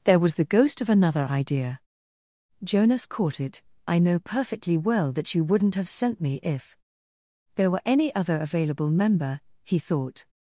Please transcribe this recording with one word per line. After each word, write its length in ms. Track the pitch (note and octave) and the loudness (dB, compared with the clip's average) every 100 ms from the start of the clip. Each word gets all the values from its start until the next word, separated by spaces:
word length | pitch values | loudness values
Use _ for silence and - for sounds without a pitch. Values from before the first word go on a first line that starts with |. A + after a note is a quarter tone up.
There 160 | - F3+ | 4 4
was 160 | F3 | 4
the 100 | E3 | 0
ghost 360 | D#3 G#3 C#4+ - | 0 2 2 0
of 80 | A3+ | 2
another 360 | G#3 F3 D3+ | 4 4 2
idea; 540 | C3+ C#3 C3+ C#3 B2 B2+ _ _ _ _ _ _ _ _ | -2 -2 -2 -2 -4 -8 _ _ _ _ _ _ _ _
Jonas 420 | F3+ G3+ A3+ B3+ | -2 2 2 0
caught 340 | - - E3 - | -4 -2 -2 -2
it. 220 | C3+ - _ - - | -8 -8 _ -16 -2
"I 120 | E3+ | 2
know 200 | F3 F3 | 2 0
perfectly 580 | - A#3+ C4 G#3+ F3 E3 | -2 -6 -4 -6 -2 -2
well 340 | F3+ A3+ D3 | 0 0 0
that 240 | C3 D3 | -4 -2
you 80 | E3+ | -2
wouldn't 320 | D#3 G3+ G3+ | 0 2 0
have 140 | F#3 F3+ | -2 -4
sent 300 | - A#3+ A3+ | -2 -4 -2
me 200 | D3 C3+ | -4 -4
if 340 | F3 C3+ - _ _ _ _ _ _ _ _ | -4 -6 -8 _ _ _ _ _ _ _ _
there 140 | - F#3 | -2 0
were 120 | F3+ | 0
any 280 | - C4+ D#4 | 0 0 2
other 220 | G3+ F3+ D#3 | -2 -2 -2
available 520 | D3+ E3+ D3+ D3 D3+ | -2 -2 -2 -2 0
member," 520 | E3 G#3+ F#3+ C#3 C3+ - - | 2 2 2 0 -6 -12 -20
he 140 | - F3+ | -4 -4
thought. 480 | - D3+ C3 - - _ | 0 -2 -2 -10 -20 _